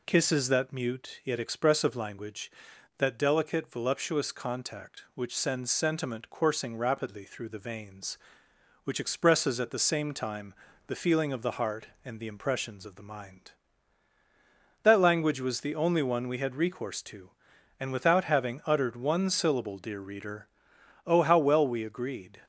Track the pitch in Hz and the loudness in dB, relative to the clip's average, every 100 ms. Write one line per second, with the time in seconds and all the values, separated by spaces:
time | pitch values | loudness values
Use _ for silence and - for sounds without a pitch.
0 | - 175 - 151 127 131 131 131 123 127 | 4 2 4 0 4 2 2 -4 -4 -4
1 | - - - 120 117 - 160 151 143 120 | -10 -10 -4 -4 -4 2 2 4 2 -2
2 | 107 98 104 101 - - - - _ - | -8 -8 -12 -12 -16 -16 -20 -20 _ -2
3 | 135 120 143 156 156 160 156 120 120 139 | -2 2 2 4 2 -4 -4 -4 0 -2
4 | - 151 131 - 127 127 127 104 95 - | 0 -2 -2 -6 -6 -6 -8 -14 -16 -20
5 | - - 123 - 147 127 123 - 160 156 | -16 -6 -4 -2 -2 -2 -2 0 0 -2
6 | 135 113 - - 160 151 127 113 120 - | -6 -6 -10 0 0 0 -6 -2 0 0
7 | 123 104 95 - 117 110 117 113 101 95 | -4 -8 -16 -12 -10 -8 -8 -10 -12 -12
8 | 98 - - - _ _ _ _ - 127 | -12 -12 -18 -20 _ _ _ _ -6 -4
9 | - - 170 160 143 120 120 110 - 151 | -6 4 6 6 2 -2 -4 -2 -2 0
10 | 147 143 113 104 101 - - _ - 131 | -4 -6 -6 -6 -12 -20 -20 _ -10 -4
11 | 175 160 151 131 117 - 113 107 - _ | 2 2 2 -2 -4 -2 -2 -2 -12 _
12 | 131 113 113 104 139 127 - 101 101 92 | -14 -10 -10 -4 -2 -2 -4 -10 -16 -16
13 | 101 104 98 95 - _ _ _ _ _ | -14 -14 -14 -18 -20 _ _ _ _ _
14 | _ _ _ _ _ _ _ _ 208 220 | _ _ _ _ _ _ _ _ 6 8
15 | 180 170 156 131 127 117 143 156 170 170 | 6 6 2 0 -4 -4 -6 -2 0 2
16 | 131 120 123 123 135 127 175 175 104 - | 0 -2 -2 -4 -4 -2 -4 -2 -8 -8
17 | - 104 90 _ _ _ _ _ 135 131 | -12 -16 -18 _ _ _ _ _ -4 2
18 | 165 180 175 147 123 131 - 151 123 120 | 4 4 4 2 2 -6 0 2 2 0
19 | 135 170 190 - 160 135 104 98 113 101 | 0 0 0 0 2 0 -2 -8 -8 -8
20 | 98 101 104 104 - _ _ _ - _ | -8 -10 -10 -12 -14 _ _ _ -20 _
21 | - 170 151 170 139 151 139 120 110 113 | 2 2 6 6 6 4 4 0 -4 -6
22 | 127 123 95 104 | -6 -6 -12 -20